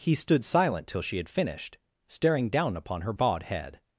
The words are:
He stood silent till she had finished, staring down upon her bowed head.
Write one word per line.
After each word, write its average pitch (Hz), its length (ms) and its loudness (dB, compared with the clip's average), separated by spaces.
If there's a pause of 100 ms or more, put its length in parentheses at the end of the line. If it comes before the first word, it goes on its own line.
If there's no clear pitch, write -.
He 160 120 4
stood 139 280 2
silent 147 440 2
till 87 160 -4
she - 140 -4
had 87 120 -4
finished, 107 480 -4 (300)
staring 147 420 0
down 135 260 0
upon 85 260 -6
her 101 120 -4
bowed 98 320 0
head. 73 380 -8 (160)